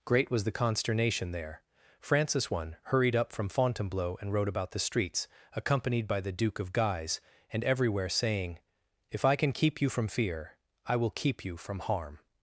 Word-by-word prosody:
Great 125 +2 +3
was 115 -4 +2
the 110 - -1
consternation 115 -4 +1
there; 80 -2 -8 0.4
Francis 145 -3 +2
I. 80 0 -3
hurried 125 -2 +4
up 120 0 +2
from 105 -3 -3
Fontainebleau 95 -8 0
and 100 0 -5
rode 105 -1 +2
about 95 -2 -3
the - - -5
streets, - - +1 0.3
accompanied 120 -5 +1
by 100 -2 +1
the 100 0 -4
Duke 105 +4 -1
of 95 -3 -5
Guise, 95 -8 0 0.3
and 110 - -2
everywhere 115 -8 +2
saying, 95 -4 0 0.5
"If - - -6
I 135 +1 +7
can 140 -1 +2
keep 155 +1 +2
you 140 - +4
from 120 -3 -1
fear, 90 -8 -3 0.3
I 120 - +2
will 115 -2 +1
keep 140 -8 -1
you 90 -3 -6
from 95 +4 -7
harm." 85 -9 -3
110 Hz, 185 wpm, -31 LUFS, 95-125 Hz, 0.5 s, I